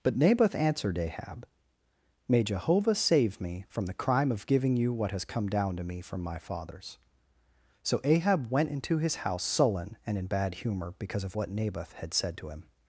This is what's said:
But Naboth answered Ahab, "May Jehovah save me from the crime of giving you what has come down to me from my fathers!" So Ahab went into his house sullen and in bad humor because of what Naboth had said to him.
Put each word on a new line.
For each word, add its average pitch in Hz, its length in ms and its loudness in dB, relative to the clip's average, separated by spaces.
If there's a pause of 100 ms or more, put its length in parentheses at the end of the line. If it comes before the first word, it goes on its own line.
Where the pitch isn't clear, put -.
But 117 140 0
Naboth 208 380 4
answered 147 420 0
Ahab, 85 480 -6 (800)
"May 120 160 6
Jehovah 170 520 2
save 131 440 2
me 90 300 -6
from 104 160 -2
the 90 80 -4
crime 131 380 2
of 104 160 -4
giving 131 280 4
you 120 160 2
what 110 200 -2
has 95 140 -4
come 107 220 -2
down 98 280 0
to 87 80 -4
me 90 180 -6
from 92 200 -6
my 85 180 -4
fathers!" 82 580 -10 (880)
So - 200 0
Ahab 160 480 2
went 139 200 2
into 147 260 -2
his 156 200 0
house 92 260 -2
sullen 101 640 2
and 104 120 0
in 92 80 -2
bad 98 300 0
humor 90 420 -4
because 101 260 -4
of 98 140 -6
what 107 140 -2
Naboth 98 440 -4
had - 200 -8
said 85 240 -4
to 78 120 -10
him. 80 160 -12 (220)